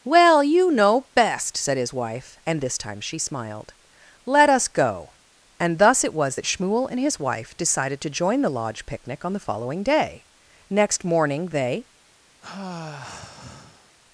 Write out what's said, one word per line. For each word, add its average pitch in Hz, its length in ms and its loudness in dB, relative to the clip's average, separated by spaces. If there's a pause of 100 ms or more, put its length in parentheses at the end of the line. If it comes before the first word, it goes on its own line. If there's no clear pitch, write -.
"Well, 330 400 6
you 339 280 4
know 226 420 4
best!" 190 420 0
said 135 220 -2
his 123 160 -4
wife, 120 500 -8
and 165 160 -2
this 131 160 -4
time 104 260 -10
she - 180 -10
smiled. 110 560 -10 (500)
"Let 294 240 6
us 269 180 2
go!" 101 440 -2 (480)
And 170 180 0
thus 214 260 6
it 277 120 -4
was 139 220 -2
that - 100 -8
Shmuel 214 440 -2
and 247 120 -6
his 285 180 -2
wife 117 380 -6
decided 139 460 -4
to 156 80 -6
join 196 300 0
the 165 160 -2
lodge 113 300 -6
picnic 127 380 -12
on 180 80 -6
the 202 120 -8
following 123 380 -6
day. 254 440 -2 (440)
Next 208 320 0
morning 165 440 0
they 147 420 -4 (2250)